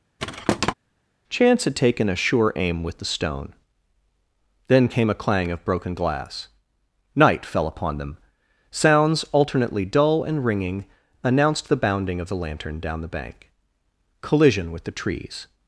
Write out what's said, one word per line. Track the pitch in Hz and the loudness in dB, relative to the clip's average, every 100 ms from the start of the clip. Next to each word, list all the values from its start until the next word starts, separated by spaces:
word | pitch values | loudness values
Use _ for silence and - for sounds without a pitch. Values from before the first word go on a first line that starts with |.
| _ _ - - - - - - _ _ _ _ _ | _ _ -12 -6 -4 -2 -4 -6 _ _ _ _ _
Chance | - 247 247 | 2 4 4
had | - 135 | 0 2
taken | 123 123 104 | 0 2 -2
a | 90 | 0
sure | - 123 107 - | 0 2 2 0
aim | 90 82 | -2 -2
with | 82 - | -6 -8
the | |
stone. | 98 - 82 69 - _ _ _ _ _ _ _ _ _ _ _ - | -10 -4 -4 -4 -10 _ _ _ _ _ _ _ _ _ _ _ 2
Then | 131 123 | 4 4
came | 123 110 | 2 0
a | 101 | 0
clang | - 98 87 | 0 0 0
of | 85 | -4
broken | - 90 90 | -2 -2 -4
glass; | 87 85 71 - - - _ _ _ _ _ _ 139 | -4 -4 -4 -10 -14 -16 _ _ _ _ _ _ 4
night | 147 82 - | 4 4 -2
fell | 98 80 | -2 -2
upon | - 85 73 | -4 -6 -4
them; | 71 78 _ _ _ _ _ | -8 -12 _ _ _ _ _
sounds | - 160 151 156 160 - | 2 4 6 4 0 0
alternately | 143 143 139 120 104 95 | 2 2 2 0 -2 0
dull | 143 151 160 | 2 2 2
and | 151 156 | -2 -2
ringing | 123 101 92 98 101 _ _ _ | 0 0 -2 -6 -10 _ _ _
announced | 127 131 151 147 - | 0 2 2 0 -2
the | 135 | 0
bounding | 107 98 95 87 | 0 0 -2 -6
of | 87 | -6
the | 95 | -6
lantern | 80 76 80 78 | -6 -8 -8 -8
down | 80 80 | -6 -8
the | 80 | -8
bank, | 78 62 - _ _ _ _ _ _ _ _ | -10 -10 -16 _ _ _ _ _ _ _ _
collision | - 151 151 101 85 | -2 6 6 4 -6
with | 82 | -8
the | - | -10
trees. | - - 80 - - - _ | -6 -6 -6 -10 -16 -18 _